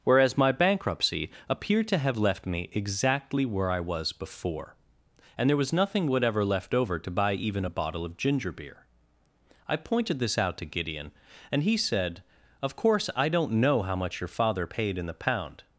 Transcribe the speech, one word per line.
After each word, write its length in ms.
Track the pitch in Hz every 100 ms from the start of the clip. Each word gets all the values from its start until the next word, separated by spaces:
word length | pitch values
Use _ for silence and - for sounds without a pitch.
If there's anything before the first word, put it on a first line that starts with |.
Whereas 340 | - 131 131 135
my 140 | 135
bankruptcy 800 | 131 180 196 - 80 - 82 80 - -
appeared 400 | - - 208 214
to 80 | 180
have 200 | 135 117
left 300 | 104 90 92
me 240 | 87 87
exactly 760 | 110 101 98 131 139 - 143 131
where 240 | 98 92
I 100 | 90
was 320 | 87 82 80
before, 640 | - 80 - 90 78 69 - _ _ _ _ - -
and 120 | 127
there 80 | 143
was 160 | 135
nothing 340 | 170 196 208 160
whatever 380 | 131 120 107 101
left 280 | 98 -
over 260 | 123 113 85
to 120 | -
buy 220 | 90 101
even 320 | 98 107 98
a 40 | 92
bottle 380 | 90 78 82
of 120 | 85 87
ginger 360 | 135 143 92
beer. 340 | 76 71 - _ _ _ _ _ _ _ _ -
I 100 | 156
pointed 420 | - 233 226 143
this 180 | 117 -
out 220 | 95 -
to 60 |
Gideon, 480 | 78 87 82 76 73 - _ - -
and 120 | 139
he 140 | 170 220
said, 460 | - 104 90 90 - _ _ _
"Of 160 | 139 -
course 320 | 220 214 - 123
I 120 | 151
don't 240 | 170 131
know 300 | 110 131 131
how 140 | 92 92
much 240 | 90 -
your 80 | 90
father 380 | - 113 95
paid 340 | 85 - 107 90
in 80 | 85
the 80 |
pound." 480 | 80 - 117 76 76 _